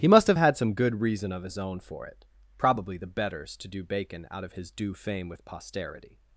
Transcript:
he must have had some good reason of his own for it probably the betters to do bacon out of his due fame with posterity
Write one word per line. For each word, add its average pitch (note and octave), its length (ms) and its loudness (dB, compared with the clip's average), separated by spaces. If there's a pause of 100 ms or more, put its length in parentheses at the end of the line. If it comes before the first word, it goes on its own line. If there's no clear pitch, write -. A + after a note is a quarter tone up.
he D3+ 60 4
must G#3+ 180 10
have F#3 140 4
had D#3 180 6
some A2 200 0
good A#2 280 2
reason G#2 300 0
of F2+ 100 -6
his F#2 160 -10
own F#2 220 -6
for C#2 260 -12
it - 180 -20 (320)
probably G2 420 0
the F2+ 100 -10
betters F2+ 480 -6
to - 120 -16
do F#2+ 140 -8
bacon F2+ 480 -6
out F#2+ 140 -8
of F2+ 80 -12
his F2+ 180 -12
due G2+ 240 -6
fame F#2+ 340 -6
with E2+ 160 -14
posterity - 760 -12 (160)